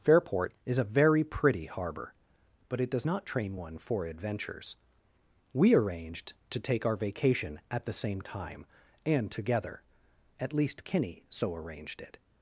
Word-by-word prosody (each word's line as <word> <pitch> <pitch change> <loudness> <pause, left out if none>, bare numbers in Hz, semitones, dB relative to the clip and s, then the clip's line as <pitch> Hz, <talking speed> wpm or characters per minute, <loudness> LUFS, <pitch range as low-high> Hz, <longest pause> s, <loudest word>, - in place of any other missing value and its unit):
Fairport 150 - +5
is 125 +1 +1
a 105 -5 -1
very 155 +3 +7
pretty 140 - +1
harbor, - - -7 0.5
but 125 0 -2
it 125 - 0
does 125 -1 0
not 185 +5 -1
train 100 -7 -4
one 80 -3 -10
for - - -3
adventures. 100 - -6 0.8
We - - +7
arranged 85 -4 0 0.2
to - - 0
take 120 -3 -1
our 110 -1 +2
vacation 105 - 0
at - - -4
the - - -4
same 95 -2 +3
time, - - -10 0.4
and 145 -10 +1
together. 110 -4 -2 0.6
At 130 +4 -5
least 150 -2 0
Kinney 140 - -2
so 85 - +4
arranged 75 -2 -10
it. - - -16
110 Hz, 155 wpm, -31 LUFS, 85-135 Hz, 0.8 s, very